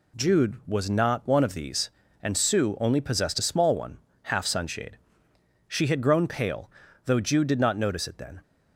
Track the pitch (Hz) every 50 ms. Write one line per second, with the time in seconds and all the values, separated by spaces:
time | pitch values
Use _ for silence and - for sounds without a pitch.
0 | _ _ - 113 120 175 196 165 127 104 98 - - - 104 104 92 101 101 107
1 | 117 120 120 113 - 120 135 143 139 107 90 85 73 67 67 - - - _ _
2 | _ _ _ _ - - 98 - - - 208 196 139 107 - - 117 117 127 147
3 | 143 - 123 98 98 85 - - - - - 170 170 165 123 85 58 62 - -
4 | _ _ _ _ _ - 113 98 - - - 95 85 82 - - - - - _
5 | _ _ _ _ _ _ _ _ _ _ _ _ _ _ - - 160 135 160 139
6 | 120 139 151 165 175 156 - - 120 95 67 - - _ _ - - - - _
7 | _ - 127 120 101 - 143 151 156 139 143 123 127 117 101 104 110 104 92 87
8 | - - 82 - 62 - 92 92 _ _ _ _ _ _ _